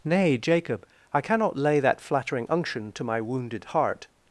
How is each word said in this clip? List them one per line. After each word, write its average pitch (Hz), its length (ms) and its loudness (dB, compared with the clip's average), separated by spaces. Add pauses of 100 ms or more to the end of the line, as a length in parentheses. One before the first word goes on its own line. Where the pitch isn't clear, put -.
"Nay, 165 340 2
Jacob, 160 480 0 (280)
I 143 80 2
cannot 220 380 0
lay 147 240 2
that 131 200 2
flattering 131 500 -2
unction 127 420 -2
to 131 120 -8
my 113 160 -2
wounded 117 440 -6
heart. 131 440 -2 (220)